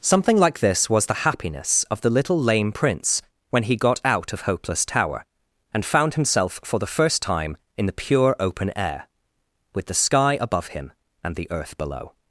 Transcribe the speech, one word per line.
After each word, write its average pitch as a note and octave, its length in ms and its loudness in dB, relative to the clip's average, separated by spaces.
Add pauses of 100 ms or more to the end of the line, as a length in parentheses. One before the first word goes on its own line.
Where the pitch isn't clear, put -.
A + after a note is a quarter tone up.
Something G3 340 4
like E3+ 220 4
this G2 300 2
was A2 160 4
the - 80 -4
happiness - 760 -2
of G#2+ 100 -4
the A#2+ 80 2
little C#3+ 300 2
lame A2 320 2
Prince - 500 -2 (300)
when A#2+ 120 2
he A#2 120 0
got A#2+ 280 0
out A2+ 300 0
of G2+ 80 -10
Hopeless - 420 -2
Tower, D#2+ 420 -2 (500)
and G#2+ 100 0
found D#3 300 2
himself G#2 480 0
for - 160 -2
the G2+ 80 -4
first - 340 0
time D#2 340 -2 (220)
in G#2 80 0
the F#2+ 80 -2
pure C3 460 2
open G2 360 -2
air, D#2+ 320 -6 (680)
with F#2+ 100 -4
the - 80 -8
sky C#3 480 2
above G2 280 -2
him C#2+ 220 -10 (320)
and E2+ 120 -6
the E2 160 -6
earth D#2+ 260 -8
below. C#2+ 360 -8 (160)